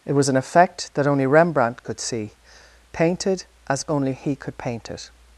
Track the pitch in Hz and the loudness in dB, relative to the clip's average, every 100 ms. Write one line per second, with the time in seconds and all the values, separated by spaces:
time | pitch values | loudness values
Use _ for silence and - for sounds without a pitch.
0 | - 143 139 131 - 170 185 - - - | 0 0 2 0 2 4 4 2 -8 -2
1 | 143 143 135 151 170 147 117 123 - 113 | 0 2 4 6 4 2 0 -2 -12 -10
2 | - 117 107 _ _ - - - _ - | -6 -6 -8 _ _ -20 -20 -20 _ 0
3 | 165 180 202 190 - _ - 139 - 147 | 0 0 -2 -2 -6 _ -4 -4 -2 -2
4 | 135 127 156 135 - - 135 113 - - | -2 -4 -6 -6 -8 -8 -8 -8 -12 -14
5 | - _ _ | -16 _ _